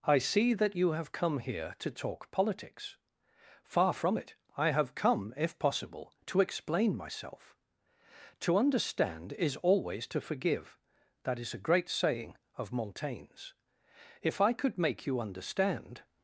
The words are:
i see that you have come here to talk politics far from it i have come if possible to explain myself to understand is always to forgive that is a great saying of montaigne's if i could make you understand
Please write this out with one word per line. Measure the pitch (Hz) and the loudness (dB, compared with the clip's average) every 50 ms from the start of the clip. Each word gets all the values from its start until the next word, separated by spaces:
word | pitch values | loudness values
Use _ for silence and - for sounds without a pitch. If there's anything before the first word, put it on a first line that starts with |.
| - | 4
i | - 147 | 4 4
see | 135 - - - 202 233 247 233 | 4 4 2 2 2 4 4 2
that | 185 214 202 - | 2 2 0 2
you | 175 180 175 156 | 2 2 2 2
have | 160 160 - | -2 -6 -8
come | - - 175 170 151 | -4 -2 0 0 0
here | 127 - 131 104 85 80 85 - | 0 -2 -4 -4 -4 -6 -6 -8
to | _ - 147 | _ -8 -8
talk | - - - 113 95 - - _ | -6 -4 -6 -6 -6 -8 -12 _
politics | - - 202 214 196 - - - _ - - - - _ _ _ _ _ _ _ _ _ - - - - _ | 0 0 0 0 -2 -6 -10 -18 _ -16 -16 -16 -18 _ _ _ _ _ _ _ _ _ -20 -20 -20 -20 _
far | _ - 175 185 190 147 | _ 2 2 4 4 2
from | - - 175 220 | 0 0 0 0
it | - - - - _ _ _ _ | 0 -4 -8 -20 _ _ _ _
i | - 151 165 | 0 2 2
have | 135 151 143 127 _ | 4 2 0 0 _
come | - - 226 240 123 98 107 - | 2 4 4 4 4 -2 -6 -4
if | 139 156 165 - _ | -4 -4 -4 -2 _
possible | - 143 - - - - - 78 - - _ _ _ | 0 0 2 0 -8 -8 -10 -12 -14 -14 _ _ _
to | - - 185 | 0 2 2
explain | 190 - - - _ - 156 185 226 226 143 | 2 2 0 -10 _ -2 0 2 2 2 2
myself | 98 78 - - - - - - - - - _ _ _ _ _ _ _ _ _ _ _ - - - - - _ _ | -2 -4 -8 -10 -10 -10 -12 -14 -14 -20 -20 _ _ _ _ _ _ _ _ _ _ _ -20 -20 -20 -20 -20 _ _
to | - - 170 | 0 4 4
understand | 196 247 285 277 208 - - - - 160 95 80 80 82 98 - | 6 4 4 4 2 0 -2 0 0 0 0 0 -8 -8 -10 -4
is | - 175 147 127 | -2 -2 -2 -2
always | 151 - 175 196 190 110 87 92 110 113 | 2 4 4 4 4 2 -2 -6 -6 -8
to | - - 151 | -4 -4 -4
forgive | - - 156 127 143 170 147 87 73 - - _ _ _ _ _ _ _ _ _ _ | -2 -2 -8 -2 0 0 0 0 -4 -12 -20 _ _ _ _ _ _ _ _ _ _
that | 131 123 | -4 -4
is | 120 120 - - | -4 -6 -8 -10
a | 107 101 | -8 0
great | - 170 185 175 - | 2 2 2 2 -2
saying | - - - 160 123 117 117 82 82 _ _ _ _ | -2 0 2 0 0 0 -6 -10 -14 _ _ _ _
of | - 117 98 | -8 -6 -4
montaigne's | 120 123 110 104 - - 151 143 123 85 - - _ - - - - _ _ _ _ _ _ _ _ - - - - - | -2 -4 -4 -4 -6 -6 -6 -6 -6 -8 -12 -16 _ -18 -18 -18 -18 _ _ _ _ _ _ _ _ -20 -20 -20 -20 -4
if | - 160 - - | -4 -2 2 4
i | 196 226 240 | 4 4 4
could | - - 262 - | 2 -2 -2 0
make | 180 170 151 110 - - | 2 0 0 0 -2 -2
you | 139 131 123 | -2 -2 -2
understand | 113 104 90 92 - - - - 190 202 160 - - - 117 - - _ _ _ | -2 -4 -6 -8 -10 -4 0 2 2 2 0 -2 -6 -12 -16 -16 -18 _ _ _